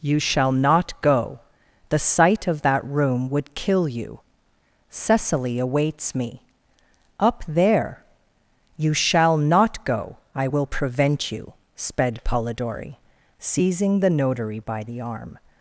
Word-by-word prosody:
"You 145 0 +1
shall 135 -3 +2
not 140 +7 +2
go; 140 -6 +1 0.5
the 155 - +2
sight 175 +8 +4
of 160 -4 -2
that 135 -1 +2
room 130 -1 -1
would 145 0 -3
kill 185 -1 +1
you!" 120 -5 -9 0.7
"Cecily 140 - 0
awaits 150 +5 -2
me 120 -3 -5 0.8
up 225 +4 +2
there!" 175 +7 +2 0.7
"You 155 -1 0
shall 165 +1 +4
not 175 +9 +3
go - - -4 0.2
I 135 -3 -2
will 140 +1 -1
prevent 140 +1 -1
you!" 110 0 -10 0.2
sped 120 -2 -3
Polidori, 120 -1 -5 0.4
seizing 195 +2 +1
the 190 -1 +3
notary 130 -8 -1
by 110 0 -7
the 120 +2 -11
arm. 115 -2 -10
145 Hz, 125 wpm, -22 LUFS, 125-165 Hz, 0.8 s, sight